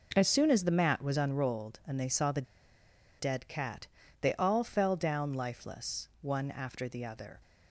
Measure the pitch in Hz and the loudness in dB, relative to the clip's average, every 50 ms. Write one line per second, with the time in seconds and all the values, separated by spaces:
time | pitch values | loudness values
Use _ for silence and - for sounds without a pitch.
0 | _ - - 196 196 - - 277 294 311 269 202 180 175 175 175 175 156 131 - | _ 2 2 4 4 4 4 4 6 6 4 4 4 4 4 4 4 4 2 2
1 | 139 143 139 147 143 139 135 139 143 123 117 110 107 110 110 - - - 135 135 | 0 0 0 2 0 0 2 2 2 0 0 -2 -6 -10 -12 -14 -8 -6 -4 -2
2 | 131 127 - - 151 143 139 143 131 _ _ - _ _ _ _ _ - _ _ | -2 -2 0 0 2 2 2 0 -4 _ _ -20 _ _ _ _ _ -20 _ _
3 | _ - _ _ - 139 131 127 - - - 156 139 120 107 - - - _ - | _ -20 _ _ -2 -2 -2 -2 -6 -8 -6 -6 -6 -6 -6 -10 -14 -18 _ -20
4 | - - - _ - 139 - - 185 185 214 233 233 - - 208 196 190 190 160 | -20 -20 -10 _ 0 0 2 2 2 2 2 2 0 0 0 2 2 2 2 0
5 | 175 156 151 147 147 147 135 131 123 123 117 - - 104 98 - - - - - | 0 0 0 0 -2 -2 -2 -2 -4 -4 -6 -8 -12 -12 -12 -10 -10 -8 -8 -8
6 | - _ _ _ 160 139 139 135 139 139 135 135 131 127 - - 127 123 - 120 | -10 _ _ _ -4 -2 -2 -2 -2 -4 -6 -6 -8 -8 -6 -6 -6 -6 -6 -8
7 | 120 117 110 - 107 104 - - - _ _ _ - - | -8 -8 -8 -10 -12 -14 -14 -18 -20 _ _ _ -20 -20